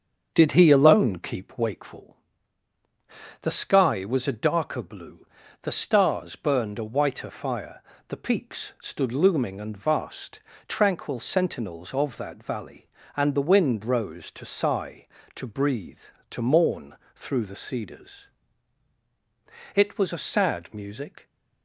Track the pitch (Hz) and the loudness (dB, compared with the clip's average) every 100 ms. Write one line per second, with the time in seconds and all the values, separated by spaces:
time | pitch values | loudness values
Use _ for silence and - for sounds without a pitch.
0 | _ _ _ - 156 156 170 139 147 214 | _ _ _ 4 4 8 8 10 8 8
1 | 135 90 - 98 - - 113 92 - - | 2 -2 -6 -10 -10 -4 -4 -4 -14 -18
2 | - _ _ _ _ _ _ _ _ _ | -20 _ _ _ _ _ _ _ _ _
3 | _ - - - 165 - - 196 170 107 | _ -20 -20 -6 -4 -4 4 6 6 2
4 | 98 127 139 113 151 165 151 127 92 98 | -2 -2 -2 -2 0 0 -4 -8 -10 -14
5 | 85 - - - - _ - - - 208 | -14 -18 -20 -20 -20 _ -4 -4 2 4
6 | 180 101 85 - 151 135 107 104 107 127 | 4 0 -8 -4 0 0 -2 -6 -4 0
7 | 147 - 104 - 135 120 80 - _ - | -2 -2 -12 -8 -4 -4 -6 -16 _ -20
8 | _ - - 233 - - - _ - - | _ -10 -2 -4 -4 -12 -12 _ -12 -4
9 | 127 127 190 165 110 95 107 101 156 143 | -4 2 2 2 -2 -6 -10 -4 0 0
10 | - - - - _ - - - 202 180 | -2 -12 -16 -18 _ -20 -12 0 0 0
11 | - 123 - 180 180 - 101 82 90 135 | -6 -6 -2 0 0 -2 -8 -8 -6 -2
12 | 147 - 98 82 - 110 76 - _ _ | -2 -4 -12 -10 -8 -8 -8 -18 _ _
13 | - - 143 139 143 196 156 110 110 123 | -12 0 0 0 4 4 4 0 0 0
14 | 95 85 - - - - 156 117 73 - | 0 -8 -14 -12 -10 -2 0 0 -4 -14
15 | _ - - - 120 117 143 120 80 - | _ -20 -18 -12 -10 -2 0 0 -6 -18
16 | - _ _ - 117 160 160 90 71 - | -20 _ _ -4 2 4 4 -2 -10 -20
17 | _ _ - 131 101 98 - 123 95 73 | _ _ -4 -2 -2 -8 -6 -6 -8 -14
18 | - - - _ _ _ _ _ _ _ | -18 -20 -20 _ _ _ _ _ _ _
19 | _ _ _ _ _ - - - 208 - | _ _ _ _ _ -20 -4 0 0 0
20 | 185 165 - 214 185 87 80 107 101 110 | -2 -2 -2 2 2 0 -6 -10 -10 -8
21 | 156 - _ _ _ _ | -12 -14 _ _ _ _